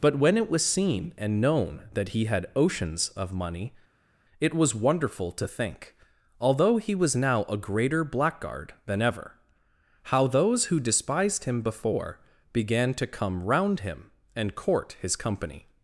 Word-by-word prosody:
But 150 -1 +5
when 150 +7 +6
it 225 -1 +1
was 165 -1 +3
seen 175 0 +1
and 105 0 -2
known 135 -5 +1
that 100 -2 -2
he 110 +2 -1
had 95 -5 -2
oceans 90 - +1
of 95 -1 -7
money, 90 +4 -7 0.7
it 160 +2 +1
was 160 -6 +4
wonderful 115 - 0
to 90 - -4
think, - - -7 0.4
although 155 - +4
he 210 -2 -2
was 170 -8 +2
now 125 -4 +2
a 105 - -4
greater 110 +10 0
blackguard 145 +3 -3
than 100 +2 -2
ever, 120 0 -2 0.7
how 130 0 +3
those 220 - +4
who 170 -3 +1
despised 130 - +2
him 120 -2 -2
before 110 0 -3 0.3
began 120 +3 +1
to 125 - -2
come 95 -6 -5
round 185 - +2
him 95 - -10 0.2
and 105 -3 -4
court - - -1
his - - 0
company. - - -6
125 Hz, 160 wpm, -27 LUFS, 105-160 Hz, 0.7 s, when